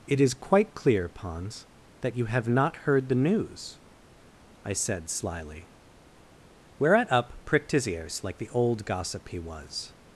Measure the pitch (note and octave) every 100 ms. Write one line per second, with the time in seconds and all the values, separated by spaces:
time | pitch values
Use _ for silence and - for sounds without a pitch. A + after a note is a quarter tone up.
0 | - C3+ C3+ - - G3 G#3 - C#3+ G#2
1 | E2+ - F#2 E2 G2 - - - - -
2 | C3 A#2+ A2 B2 A2+ B2 D3 - - C#3
3 | C3 B2+ C#3+ G#3 A2 - - - - -
4 | - - - - - - G2+ G2+ - F#2+
5 | D#2+ - G2 E2+ D2+ D#2 E2+ - - -
6 | - - - - - - - - C#3+ G#3+
7 | A#3+ B2 A#2 - - D3 - D3+ A2+ E2
8 | D#2+ - G2 - A2+ B2 A#2+ A2+ G2+ F#2+
9 | E2+ G2 - F2+ E2 D#2+ C#2+ - - -
10 | -